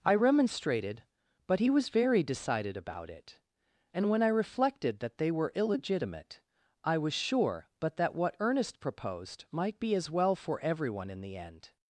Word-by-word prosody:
I 195 - +6
remonstrated, 210 - +3 0.4
but 185 0 +2
he 240 +3 +4
was 280 -1 +4
very 230 -3 +4
decided 110 -7 -3
about 95 -4 -10
it; - - -17 0.5
and 195 +4 +1
when 220 +1 +4
I - - +6
reflected 220 - +1
that 120 -1 -7
they 160 +1 +1
were 160 -1 -1
illegitimate, 195 - -2 0.4
I 160 +1 +2
was 155 -2 -1
sure 260 - 0
but 160 +1 -3
that 170 -1 +1
what 175 +1 -1
Ernest 240 +3 0
proposed 90 -9 -8
might 190 +7 -3
be 225 -3 +1
as 165 -5 -2
well 180 +3 +3
for - - -5
everyone 135 - -3
in 95 0 -11
the 95 0 -10
end. 85 -2 -15
170 Hz, 170 wpm, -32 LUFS, -, 0.5 s, I